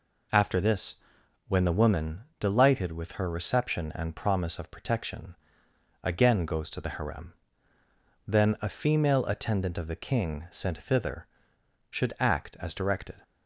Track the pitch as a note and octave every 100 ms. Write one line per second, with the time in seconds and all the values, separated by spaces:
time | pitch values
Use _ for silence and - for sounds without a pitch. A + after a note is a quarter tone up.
0 | _ _ _ G#2+ G2+ F#2 G2+ G#2 - -
1 | _ _ _ _ _ F#2+ F2+ F2 A2+ F2
2 | D#2+ E2+ - _ G#2 G#2 C3+ C3+ F2+ E2
3 | E2 - F2+ E2+ - B2+ - - D#2+ -
4 | E2 - G#2 F#2+ E2+ - F#2 - - A#2
5 | - - F2 - _ _ _ _ _ _
6 | - F2 B2 G#2+ E2 D#2+ D#2 - E2 -
7 | D2+ - D#2+ _ _ _ _ _ _ _
8 | _ _ - G#2+ G#2+ G#2 G#2 - D3 D3+
9 | D3 C3+ - G2+ - G#2 F2+ F2 D#2+ D#2+
10 | - B2+ E2+ D2+ E2 - F#2 E2 - C3
11 | E2 - - _ _ _ _ _ _ -
12 | A#2+ - B2+ D#2 - - F2+ - F#2+ F#2
13 | - - - _